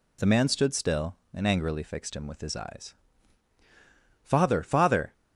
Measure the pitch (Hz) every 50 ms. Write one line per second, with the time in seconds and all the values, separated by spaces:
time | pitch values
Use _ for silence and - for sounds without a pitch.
0 | _ _ _ - 95 98 110 117 131 139 - - 139 139 - - - 90 80 76
1 | 76 85 - _ _ _ - 92 98 104 98 90 80 80 78 78 76 - - 76
2 | - - - 73 73 71 71 _ - 78 - - - - - - - - _ _
3 | _ _ _ _ _ _ _ _ _ _ _ _ _ _ _ - - _ _ _
4 | _ _ _ _ _ - - 147 180 160 117 82 - - - 143 175 170 123 85
5 | 73 - _ _ _ _ _